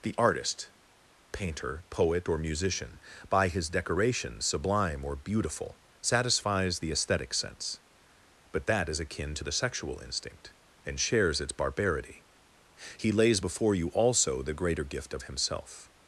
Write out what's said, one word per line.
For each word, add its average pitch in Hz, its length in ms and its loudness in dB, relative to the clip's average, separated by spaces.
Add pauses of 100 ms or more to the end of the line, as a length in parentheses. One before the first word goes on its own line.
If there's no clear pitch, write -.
The 110 140 -4
artist, 95 540 2 (600)
painter, 78 600 -6
poet, 90 360 2
or 80 120 2
musician, 80 600 -2 (300)
by 95 200 4
his 82 200 -2
decoration, 90 720 0
sublime 78 640 2
or 71 100 -2
beautiful, - 600 -2 (240)
satisfies 101 800 2
the 78 160 -2
aesthetic 73 420 0
sense; - 460 -6 (720)
but - 140 0
that 104 220 2
is 80 120 -2
akin 76 340 -6
to 76 100 -6
the 71 140 -4
sexual - 420 -4
instinct, - 540 -12 (320)
and 69 160 -6
shares 85 400 4
its 71 120 -6
barbarity: 71 760 -2 (720)
he 110 120 2
lays 110 300 6
before 98 380 2
you 82 140 0
also 107 520 2
the 73 160 -4
greater 85 260 0
gift 69 300 -8
of - 160 -10
himself. - 600 -6 (160)